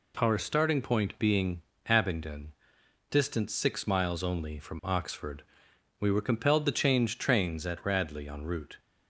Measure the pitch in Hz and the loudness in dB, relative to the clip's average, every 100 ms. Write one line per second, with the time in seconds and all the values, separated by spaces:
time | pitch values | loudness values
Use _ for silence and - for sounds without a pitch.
0 | _ - 117 107 - 151 156 147 - 117 | _ 0 2 2 0 0 2 0 2 0
1 | 101 - 107 101 92 87 _ _ - 113 | 0 0 2 2 0 -4 _ _ 2 4
2 | 95 82 78 73 76 - _ _ _ _ | 4 -2 -4 -8 -12 -16 _ _ _ _
3 | _ 147 139 117 104 - 143 - - 95 | _ 0 2 -2 -2 -2 -2 -2 0 2
4 | 90 85 90 90 78 76 - 80 95 90 | 2 0 0 -2 -4 -8 -8 -8 0 0
5 | 82 - 76 73 - _ _ _ _ _ | -2 -8 -8 -10 -16 _ _ _ _ _
6 | 104 101 101 117 143 151 147 - 143 127 | 0 2 0 0 2 2 0 0 2 2
7 | 113 - - 117 90 80 87 85 98 98 | 2 0 0 2 2 -2 -4 -4 0 0
8 | 80 73 71 73 78 85 76 - _ _ | 0 -6 -8 -6 -4 -6 -6 -18 _ _